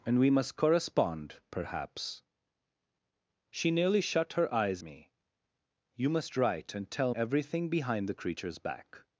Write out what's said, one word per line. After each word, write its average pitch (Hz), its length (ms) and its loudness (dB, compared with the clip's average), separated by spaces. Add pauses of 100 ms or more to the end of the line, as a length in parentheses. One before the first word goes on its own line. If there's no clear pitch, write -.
"And 123 140 2
we 131 140 6
must 135 240 2
correspond, 104 800 2 (160)
perhaps." - 720 -8 (1300)
She - 180 -2
nearly 180 320 2
shut - 320 -2
her 170 180 2
eyes 101 320 0
me. 73 280 -16 (840)
"You 131 140 0
must 160 260 -2
write 107 380 0
and 101 160 -6
tell 127 240 0
everything 143 560 -2
behind 123 380 0
the 98 120 -4
creature's 87 380 -6
back." - 480 -10 (140)